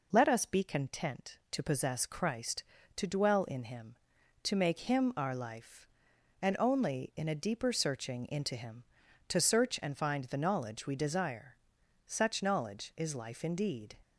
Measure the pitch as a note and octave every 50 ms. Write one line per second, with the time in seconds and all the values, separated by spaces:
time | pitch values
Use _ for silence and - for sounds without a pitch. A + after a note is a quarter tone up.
0 | _ _ - A3 C#4+ D#4 B3+ - - - - F#3+ F#3+ - - C#3+ C#3 B2+ - -
1 | - C3+ A#2+ - _ - - _ _ _ - - C#3+ - D3 C3+ - C3+ B2+ B2
2 | - - - - F#3 E3 B2+ A2+ A#2 - - - - _ - - - _ _ -
3 | - F3 G3 F#3+ G#3 G#3 G#3 G3 F#3 - C3+ B2+ A#2+ G#2+ B2+ A#2+ A2 A2+ A#2+ _
4 | _ _ _ _ _ _ _ _ _ - G#3 G3 F#3 E3+ E3 - - - B3+ C4
5 | C4 B3+ - D#3 C#3 C3+ C3 B2+ B2 A#2 A2+ A2+ - - - - - _ _ _
6 | _ _ _ _ _ _ _ _ - F#3+ F#3+ - - B3 C4+ C4+ A#3 D#3 C3+ B2+
7 | B2+ - _ - D3+ D#3+ D#3 D3 - G3+ A#3 - - B3 A3+ - - D3+ C3+ -
8 | - - B2 A#2+ B2 - - D3 C#3 - C3+ A2+ A#2+ A#2 A2 A#2+ - _ _ _
9 | _ _ - _ _ _ - F3+ - - - A3+ B3+ B3 - - - C#3+ C#3 -
10 | D#3 D3 C#3+ C#3+ C3 B2 - C#3 D3 F3+ G#3 F3 A#2+ G#2+ G#2+ - - D3 C#3 C3
11 | D3+ D3 D#3 F#3+ F#3 D#3 B2 G#2+ - - - _ _ _ _ _ _ _ _ _
12 | _ - - - A3 A3+ - - G3 G3 G3+ E3+ A#2+ G#2 G2+ G#2 - - _ -
13 | D#3+ D#3 D3 B2+ A2 A#2 A#2 - - D#3+ F3 E3+ G#3+ G3+ C#3+ A2+ G#2+ G2+ - -
14 | _ _ _